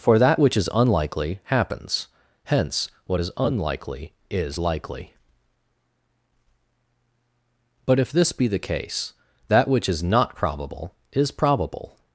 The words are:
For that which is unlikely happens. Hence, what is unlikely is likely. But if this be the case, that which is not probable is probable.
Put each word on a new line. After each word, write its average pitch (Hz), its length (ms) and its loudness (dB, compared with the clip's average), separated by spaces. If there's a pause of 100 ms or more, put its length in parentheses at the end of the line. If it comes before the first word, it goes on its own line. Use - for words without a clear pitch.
For 113 140 6
that 131 220 4
which 143 180 4
is 95 160 0
unlikely 87 720 0
happens. - 640 -4 (360)
Hence, 101 460 -2 (160)
what 92 140 0
is 87 180 -2
unlikely 76 760 -4 (160)
is 82 300 -4
likely. 80 560 -4 (2750)
But 127 120 4
if 127 140 0
this 170 220 2
be 127 120 0
the 101 120 0
case, - 560 -6 (340)
that 110 200 4
which 131 200 2
is 82 160 -2
not 113 320 2
probable 69 560 -6 (200)
is 139 200 0
probable. 135 640 -2 (180)